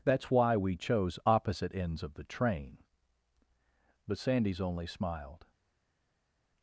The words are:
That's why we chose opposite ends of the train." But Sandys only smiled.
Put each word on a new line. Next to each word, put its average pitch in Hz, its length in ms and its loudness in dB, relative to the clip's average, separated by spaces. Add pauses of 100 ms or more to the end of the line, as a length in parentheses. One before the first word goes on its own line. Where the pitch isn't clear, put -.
That's - 280 0
why 120 260 6
we 95 180 0
chose 95 500 0
opposite 107 500 2
ends 85 280 -4
of 76 120 -10
the 90 80 -12
train." 82 560 -4 (1300)
But 104 120 -2
Sandys 104 420 0
only 87 260 -4
smiled. 82 580 -8 (1200)